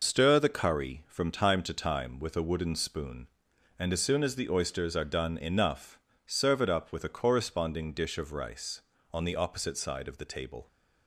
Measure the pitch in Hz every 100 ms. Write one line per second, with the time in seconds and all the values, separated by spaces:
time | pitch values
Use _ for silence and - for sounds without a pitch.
0 | - - 135 147 143 - 90 76 67 65
1 | - - 85 - 101 95 82 78 85 71
2 | 62 65 80 87 82 90 85 80 - 82
3 | 69 62 60 _ _ _ _ - 90 90
4 | - 139 143 127 - 90 85 - 85 82
5 | 76 85 82 82 80 98 92 69 - -
6 | _ _ - - 135 135 104 82 - 80
7 | 90 - 120 123 - 87 82 78 78 73
8 | 80 - 73 73 62 - - - _ _
9 | _ 82 85 80 87 - - 71 - 67
10 | 67 67 71 - 65 60 - _ _ _